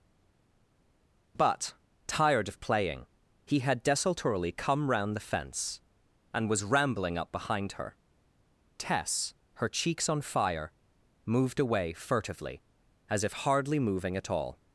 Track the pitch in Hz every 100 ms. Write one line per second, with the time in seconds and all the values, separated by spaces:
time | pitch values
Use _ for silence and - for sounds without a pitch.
0 | _ _ _ _ _ _ _ _ _ _
1 | _ _ _ - 143 - - - _ _
2 | - - 156 127 98 - - 110 90 67
3 | 64 _ _ _ - 143 131 120 - 143
4 | 190 175 143 98 87 - - 139 147 113
5 | 101 107 - 90 67 - - - _ _
6 | _ _ _ 117 110 107 101 139 143 101
7 | 90 85 78 90 - 107 98 - - _
8 | _ _ _ _ _ _ _ - - 139
9 | - - - _ _ - 113 - 170 160
10 | - 151 - 135 98 80 78 _ _ _
11 | _ _ - 120 131 - 131 110 85 -
12 | - 120 - 87 69 65 _ _ _ _
13 | _ 107 101 - 147 139 135 151 117 92
14 | 92 92 - 87 64 - _